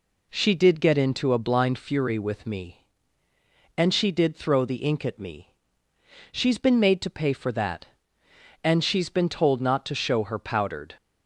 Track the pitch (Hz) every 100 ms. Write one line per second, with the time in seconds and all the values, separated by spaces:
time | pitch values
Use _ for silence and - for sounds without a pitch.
0 | _ _ _ - 208 175 185 156 165 143
1 | 135 127 139 120 113 123 127 127 - 143
2 | 127 110 104 104 117 98 90 - _ _
3 | _ _ _ _ _ _ _ - 175 -
4 | 208 165 165 - - 139 127 123 147 151
5 | 127 - 98 76 - _ _ _ _ _
6 | _ - - - 247 226 262 247 202 190
7 | 180 - 151 131 127 113 98 82 - _
8 | _ _ _ _ - _ 160 165 - 196
9 | 175 180 175 - 156 131 127 131 - 143
10 | - 120 104 110 - 113 101 76 78 -
11 | _ _